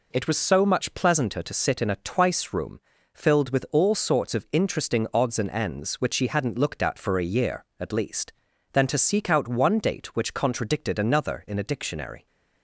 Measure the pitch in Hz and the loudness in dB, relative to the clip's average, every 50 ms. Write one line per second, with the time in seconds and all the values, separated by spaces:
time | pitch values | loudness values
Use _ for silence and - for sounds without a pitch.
0 | _ _ - 131 - - 151 - - - 196 190 196 202 190 - - - _ - | _ _ -4 -2 0 0 -2 -2 2 4 4 4 6 4 2 0 -2 -8 _ 0
1 | - 175 170 170 131 104 - 87 82 - - - - - 127 - 120 104 98 - | 2 2 4 4 0 0 -2 -6 -8 -6 -6 -2 -2 -2 0 0 0 -2 -2 -4
2 | _ - - - 180 185 175 - - - - 87 73 50 50 - _ _ _ _ | _ -4 0 2 2 2 2 -2 -6 -4 -4 -4 -4 -4 -10 -18 _ _ _ _
3 | _ _ _ - - 151 147 147 139 120 127 131 - - - 151 180 202 214 - | _ _ _ 0 4 4 4 4 4 2 -2 -2 -2 2 2 4 4 4 2 0
4 | - - 151 123 87 - - 107 - _ - 160 196 196 - 160 - - - 113 | 0 2 2 2 2 0 -4 -4 -4 _ 0 0 0 0 -2 -4 -2 0 0 0
5 | 110 - - 113 127 120 - - 101 98 - 113 113 87 67 69 73 - - - | 0 2 2 2 2 2 0 -2 -2 -2 -2 -2 -4 -2 -4 -6 -8 -8 -4 -2
6 | 131 123 - - 131 117 - 151 135 120 92 - 139 147 - _ 92 82 - - | -2 -2 0 0 -2 0 0 -2 -2 -2 0 0 -2 -2 0 _ -2 -2 -2 -2
7 | - 104 92 92 87 87 98 123 123 87 57 - _ _ _ _ 92 - 104 113 | -2 -2 0 0 0 0 0 0 0 -2 -4 -8 _ _ _ _ -8 -4 -2 -2
8 | 98 - - - - - _ _ _ _ _ _ _ _ - 139 135 131 - 135 | -2 -4 -6 -10 -10 -10 _ _ _ _ _ _ _ _ 2 2 2 2 0 0
9 | - - - 208 - - 170 151 - 123 123 117 131 170 208 220 - 110 76 - | 0 0 0 0 2 2 0 0 0 0 0 2 2 4 2 2 0 -2 -4 -4
10 | - - _ 120 110 - - - - 131 120 - 117 104 151 - _ - 87 107 | -12 -6 _ -4 -4 -4 -4 -2 -2 -2 0 -2 -2 -2 -2 -2 _ -4 -2 0
11 | 104 113 139 151 - - 64 58 - - 101 101 104 - 147 - - - - 78 | 0 2 2 0 0 -2 -8 -8 -8 -6 -6 -6 -4 -4 -6 -6 -6 -8 -8 -8
12 | 67 55 55 - _ _ _ _ _ _ _ _ | -8 -10 -12 -16 _ _ _ _ _ _ _ _